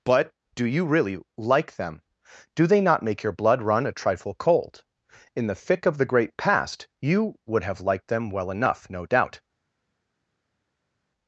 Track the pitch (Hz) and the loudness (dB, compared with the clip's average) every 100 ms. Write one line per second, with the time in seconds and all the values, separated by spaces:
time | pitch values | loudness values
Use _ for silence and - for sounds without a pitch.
0 | - 127 160 _ _ - 120 143 170 160 | 4 2 2 _ _ -4 -2 -2 0 0
1 | 104 92 - - 113 135 160 - 87 78 | 0 -6 -12 -8 0 0 0 -8 -10 -10
2 | _ _ _ - _ - 165 208 190 151 | _ _ _ -20 _ 0 4 4 4 2
3 | 110 101 107 90 107 127 107 107 131 - | 0 -4 -6 0 2 2 2 0 0 -2
4 | - 92 104 - - 120 - - _ _ | -2 -2 -8 -2 2 2 0 -20 _ _
5 | _ - _ - 110 98 - 180 180 147 | _ -20 _ -4 -4 -4 -2 0 0 0
6 | 131 123 113 - 185 156 67 - - _ | 2 2 0 -2 0 0 -2 -10 -18 _
7 | 135 190 220 - - 110 92 92 95 98 | -2 0 -2 -6 -4 -2 -2 -4 -2 -2
8 | _ 113 113 95 92 95 123 - - 92 | _ -4 -4 -6 -6 -2 -2 -2 -8 -12
9 | 87 123 101 - _ _ _ _ _ _ | 0 0 0 -6 _ _ _ _ _ _
10 | _ _ _ _ _ _ _ _ _ _ | _ _ _ _ _ _ _ _ _ _
11 | _ _ | _ _